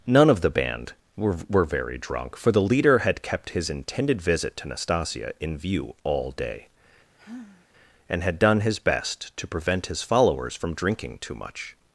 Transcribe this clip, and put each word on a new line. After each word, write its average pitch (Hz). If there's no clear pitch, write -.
None 143
of 98
the 82
band 60
were 101
were 95
very 64
drunk, 64
for -
the 104
leader 127
had 98
kept -
his 87
intended 110
visit 82
to -
Nastasia 76
in 80
view 87
all 67
day, 58
and 90
had 87
done 107
his 107
best -
to -
prevent 87
his 80
followers 80
from 85
drinking 90
too -
much. -